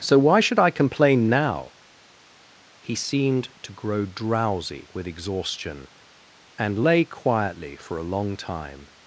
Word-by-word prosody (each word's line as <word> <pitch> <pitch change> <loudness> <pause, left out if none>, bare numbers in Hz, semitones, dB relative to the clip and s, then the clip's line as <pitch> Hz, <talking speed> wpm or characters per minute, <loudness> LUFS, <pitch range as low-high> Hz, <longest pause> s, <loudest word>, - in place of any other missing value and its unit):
"So 140 - +5
why 150 +9 +7
should 225 +3 +3
I 175 - +7
complain 135 -5 +4
now?" 140 +5 0 1.1
He 115 - -6
seemed 130 0 0
to - - -13
grow 105 0 -4
drowsy 110 -3 -3
with 90 -1 -8
exhaustion, 85 -6 -7 0.7
and 105 +6 0
lay 165 0 +5
quietly 100 - -3
for 70 - -10
a 80 - -8
long 100 +3 -4
time. 75 -7 -11
105 Hz, 130 wpm, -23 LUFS, 90-135 Hz, 1.1 s, why